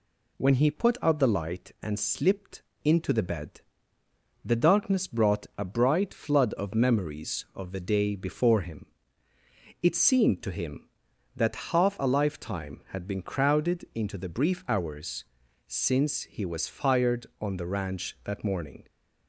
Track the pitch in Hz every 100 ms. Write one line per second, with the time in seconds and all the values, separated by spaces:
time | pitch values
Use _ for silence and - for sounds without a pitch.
0 | _ _ _ _ 131 131 151 - 233 233
1 | 160 156 131 98 80 92 - _ - 104
2 | - - 160 202 _ - _ _ 147 160
3 | - 117 90 80 76 - _ _ _ _
4 | _ _ _ _ 107 117 151 202 202 190
5 | - 117 107 104 - - 98 117 127 165
6 | 196 - - 143 123 - 98 110 127 113
7 | 87 76 78 - - - 90 95 90 104
8 | 104 98 95 - 120 110 87 78 - _
9 | _ _ _ _ _ _ - - 175 -
10 | - 254 175 95 104 87 80 73 _ _
11 | _ _ _ - 113 - - 170 196 -
12 | 135 135 147 - - 90 73 71 - 98
13 | 90 95 - - 139 151 156 180 - 117
14 | 104 95 90 98 160 180 - 107 82 73
15 | 76 - - _ _ _ _ - - 131
16 | 147 - - - 95 82 - - 139 127
17 | 123 120 - _ 104 92 87 98 95 95
18 | - - - 101 107 95 78 - - _
19 | _ _